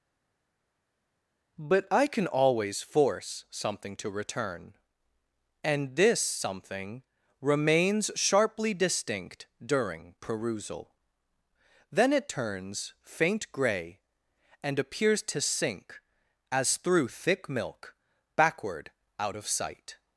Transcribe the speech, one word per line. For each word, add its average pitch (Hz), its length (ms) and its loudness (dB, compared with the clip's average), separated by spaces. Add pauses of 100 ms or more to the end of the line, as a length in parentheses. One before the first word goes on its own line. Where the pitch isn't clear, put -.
(1600)
But 185 340 2
I 254 160 6
can 202 200 0
always 123 560 4
force - 680 2
something 101 480 -6
to 107 140 -6
return; 98 640 -8 (880)
and 143 320 0
this 190 240 6
something 98 840 -6 (360)
remains 156 760 2
sharply 220 580 2
distinct 139 720 -2 (180)
during 92 540 -2
perusal. 110 760 -6 (960)
Then 240 200 4
it 285 140 0
turns 101 760 -6
faint - 500 -2
grey, 95 480 -2 (640)
and 143 160 -2
appears 214 420 0
to - 180 -4
sink - 600 -4 (500)
as 131 260 2
through 175 300 2
thick - 420 -2
milk 104 460 -6 (400)
backward 101 560 0 (300)
out 104 160 -2
of 104 120 -10
sight. - 520 -6 (180)